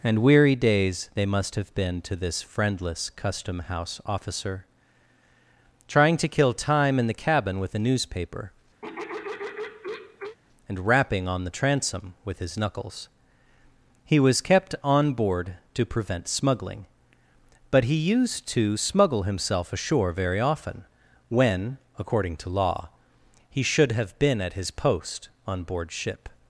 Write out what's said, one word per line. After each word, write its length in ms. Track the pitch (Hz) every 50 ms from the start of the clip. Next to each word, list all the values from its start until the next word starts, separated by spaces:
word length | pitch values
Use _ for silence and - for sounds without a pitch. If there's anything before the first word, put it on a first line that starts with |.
| -
And 160 | 117 110 110
weary 360 | 113 135 147 147 147 139 135
days 540 | 123 123 113 104 101 98 95 90 - - - _
they 120 | 107 101
must 300 | 98 101 101 95 - -
have 180 | 110 101 - _
been 260 | 101 95 90 90 87
to 140 | - - 101
this 260 | 85 90 85 82 -
friendless 720 | - - - - 107 104 101 85 90 87 82 - - -
custom 540 | _ - - 101 - - - - 90 87 82
house 320 | - 92 85 85 - - - -
officer; 600 | - 101 95 - 104 - - - 98 95 95 - _ _ _ _ _ _ _ _ _ _ _ _ _ _ _ _ _ _ _ _ _ _ _ _ -
trying 260 | - 151 147 160 170 151
to 100 | - 156
kill 240 | - - 143 127 113
time 480 | - - - 151 147 143 139 135 131
in 60 | 120
the 160 | 113 110 - -
cabin 360 | 147 156 143 104 95 95 95
with 160 | 95 92 -
a 40 | 107
newspaper; 720 | 107 123 131 120 - - - 92 87 - - - - 98 _ _ _ _ _ _ - - - - 415 - 349 440 - 403 453 - 403 440 - - 440 - - - - 381 453 - - - - _ 392 427 453 _ _ _ _ _ _ -
and 160 | 98 92 90
rapping 420 | 104 120 135 139 - 110 95 92
on 160 | 92 92 90 90
the 60 | 92
transom 640 | - - - 139 143 135 - - - 90 92 92 90 _ _
with 160 | 104 90 -
his 160 | 92 85 -
knuckles. 540 | 107 107 98 - - 101 95 - - - _ _ _ _ _ _ _ _ _ _ _ _ - _ _ _ _ _ _ _
He 140 | - 156 147
was 200 | 135 131 123 -
kept 340 | - - 185 190 - - - - -
on 260 | 143 139 143 147 147
board 440 | 131 117 110 98 90 90 87 95 90 - _ _ _
to 100 | - 110
prevent 460 | - - 117 104 - 92 85 - -
smuggling; 560 | - - 139 135 131 104 92 92 98 104 95 _ _ _ _ _ _ _ _ _ _ _ _ _ _ _ _ _
but 140 | - 135 120
he 120 | 117 156
used 500 | 160 156 175 220 254 254 226 - - _
to 320 | - - 127 110 104 104
smuggle 460 | - - - - 196 202 175 135 104 87
himself 500 | 104 101 92 - - 104 90 87 - -
ashore 400 | 95 - - 165 135 98 90 82
very 260 | 92 92 90 92 101
often, 460 | 117 143 156 - - - - 101 - _ _ _ _ _ _ _ _
when, 480 | _ 117 123 131 117 110 90 98 120 135 - _ _ _
according 400 | - 104 - 123 107 95 87 80
to 120 | - - 90
law, 380 | 90 98 95 87 - - - - _ _ _ _ _ _ _ _ _ - _ _
he 120 | - 139
should 300 | 123 - - - 151 123
have 260 | 113 117 113 90 -
been 220 | _ 139 147 127 104
at 140 | 92 90 -
his 160 | 98 90 -
post 580 | - - - 147 107 82 - - - - - - _ _ _
on 180 | - 95 90 87
board 280 | - 95 87 85 82
ship. 380 | - - - - 95 - _ - - _ _